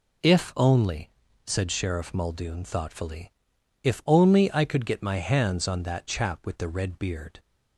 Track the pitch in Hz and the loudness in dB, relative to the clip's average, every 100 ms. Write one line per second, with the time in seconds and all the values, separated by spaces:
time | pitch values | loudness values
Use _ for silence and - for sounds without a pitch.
0 | _ _ 156 180 - - 131 131 101 76 | _ _ 4 4 2 2 6 6 4 -2
1 | - _ _ _ - - 92 - 95 87 | -12 _ _ _ -6 -2 -2 -2 -2 -4
2 | 85 95 85 82 82 85 90 92 78 - | -4 -4 -4 -4 -8 -8 -6 -6 -6 -8
3 | 82 80 85 _ _ _ _ _ 135 - | -10 -10 -14 _ _ _ _ _ -2 -2
4 | - 160 185 196 196 147 151 139 117 110 | 2 6 6 6 4 0 0 -2 -2 -4
5 | 101 98 - 139 107 90 98 90 87 87 | -2 -4 0 0 0 -2 -4 -4 -4 -8
6 | - - 110 82 104 - 87 90 92 87 | -6 -4 -4 -4 -10 -8 -6 -4 -6 -4
7 | 95 80 76 - _ _ _ | -6 -6 -12 -18 _ _ _